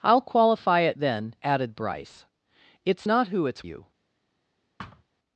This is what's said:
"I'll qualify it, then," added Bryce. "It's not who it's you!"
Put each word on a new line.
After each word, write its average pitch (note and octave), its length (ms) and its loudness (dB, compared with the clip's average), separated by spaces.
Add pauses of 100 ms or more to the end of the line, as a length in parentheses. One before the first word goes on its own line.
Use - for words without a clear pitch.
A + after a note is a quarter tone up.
"I'll A#3 180 4
qualify A3 600 2
it, D#3+ 180 0
then," A#2 440 -2
added C3 320 -2
Bryce. F2+ 500 -10 (600)
"It's F#3+ 220 -2
not A3+ 240 0
who F3+ 180 -2
it's - 180 -8
you!" E2 260 -16 (1500)